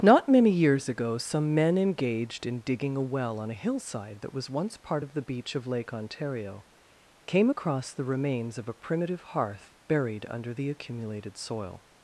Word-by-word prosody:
Not 235 - +10
many 255 -5 +10
years 145 -7 +5
ago, 115 -2 -1
some 150 +4 0
men 160 +3 +5
engaged 125 -14 0
in 120 0 -4
digging 135 +3 -2
a - - +1
well 125 -4 -2
on 110 +1 -5
a - - -5
hillside 120 - -5
that - - -10
was 135 -1 -5
once 150 +11 -3
part 150 -4 -3
of 145 +1 -10
the 150 -3 -3
beach 125 +2 -6
of 130 -3 -3
Lake 120 -3 -3
Ontario, 110 -2 -7 0.6
came 205 +8 +5
across 155 - 0
the 140 - -4
remains 130 -3 -2
of 120 - -8
a 115 - -5
primitive 170 +6 -2
hearth 105 - -4
buried 120 -9 0
under 120 +1 -7
the 140 +3 -4
accumulated 110 -7 -8
soil. 105 -6 -7
130 Hz, 185 wpm, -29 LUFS, 115-155 Hz, 0.6 s, Not